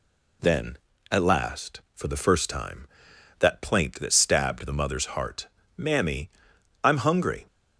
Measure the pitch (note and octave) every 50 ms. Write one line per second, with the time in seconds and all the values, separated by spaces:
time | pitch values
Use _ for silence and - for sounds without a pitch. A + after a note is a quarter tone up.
0 | _ _ _ _ _ _ _ _ - F2 E2 C2+ A1+ A#1 B1 - _ _ _ _
1 | _ - - G2 E2+ F#2 F#2 C#2 A#1 A1+ C#2 - - - - - _ _ _ -
2 | - D2 C#2+ - - G2+ F#2 E2 - - - C2+ G#1 G1+ G1+ - - _ _ _
3 | - - - - - - _ _ - F2 - _ - - A#2 G2+ D#2 B1+ - -
4 | D2 - - - - - E2+ D2+ C#2 C2+ B1+ - - C#2 C#2+ D2 C#2+ C2+ C2 C2
5 | - - - D2+ B1+ - - - - _ _ _ _ _ _ - - D#3 D3+ C3+
6 | G2+ D#2+ C#2 C2 D2 - _ _ _ _ _ _ _ _ _ _ - C3 D3+ C3+
7 | A2+ D3+ E3 F3+ - - A1 G1+ - _ _ _ _ _ _